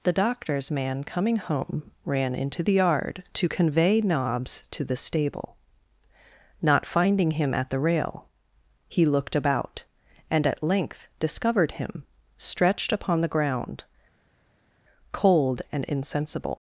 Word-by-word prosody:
The 180 - +3
Doctor's 175 - 0
man 135 -1 -2
coming 205 +9 0
home, 150 -5 -4
ran 135 -2 0
into 140 +6 -3
the 200 - +2
yard 180 -1 +2
to 175 - +3
convey 170 +5 +3
Nobbs 130 - -1
to 145 - -4
the 130 - -2
stable; 145 +2 -2 1.1
not - - +4
finding 180 -1 +3
him 150 -4 0
at 130 0 -2
the 135 0 -1
rail, 165 0 -1 0.6
he 170 - +3
looked 140 -1 +1
about, 145 -1 0 0.5
and 155 -2 +3
at 145 - -1
length 185 +4 -1
discovered 170 +2 +1
him - - -8 0.3
stretched 185 +4 +2
upon 170 -5 0
the 165 - +1
ground, 140 - -2 1.3
cold 155 - +3
and 140 -3 -3
insensible. 145 +1 -3
155 Hz, 130 wpm, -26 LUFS, 140-180 Hz, 1.3 s, not